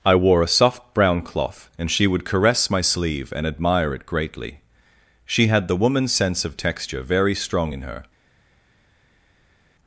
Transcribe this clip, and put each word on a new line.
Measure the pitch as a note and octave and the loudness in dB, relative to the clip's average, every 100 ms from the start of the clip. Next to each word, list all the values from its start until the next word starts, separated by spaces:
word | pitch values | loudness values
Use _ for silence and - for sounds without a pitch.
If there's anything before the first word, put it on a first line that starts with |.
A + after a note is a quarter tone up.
I | G2 | 4
wore | F#2 F#2 F2 | 4 6 4
a | E2+ | 4
soft | - B2 - _ | 4 2 2 _
brown | - F#2+ F2 | 2 2 2
cloth | - D#2+ B1+ - - - | -2 -4 -4 -8 -20 -8
and | E2+ | -4
she | - G2+ | 0 2
would | F2+ | 0
caress | - F#2+ G#2+ B2 - | 0 2 2 2 -2
my | F#2+ | -2
sleeve | F2 F2+ E2+ D2 C2 | -2 -2 -2 -4 -6
and | - | -6
admire | D#2+ D2 E2+ F2+ D#2 | -6 -2 0 0 0
it | C2 - | -4 -4
greatly, | E2 D#2+ - A1+ D2 _ _ _ _ _ _ - | -4 -4 -8 -12 -14 _ _ _ _ _ _ -4
she | - | 0
had | A2 G#2+ F2 | 4 2 2
the | |
woman's | F#2 A#2 C3+ C3 | 0 2 0 -2
sense | - F#2+ F2+ | 0 0 -2
of | E2 - | -6 -4
texture | F2 - - C2+ | -6 -4 -10 -10
very | C2 F2+ G2+ | -2 0 0
strong | G2 - F2+ D#2+ | -2 -4 -2 -2
in | C2+ | -6
her. | C#2 A#1+ - _ _ _ _ _ _ _ _ _ _ _ _ _ _ _ _ _ | -10 -14 -16 _ _ _ _ _ _ _ _ _ _ _ _ _ _ _ _ _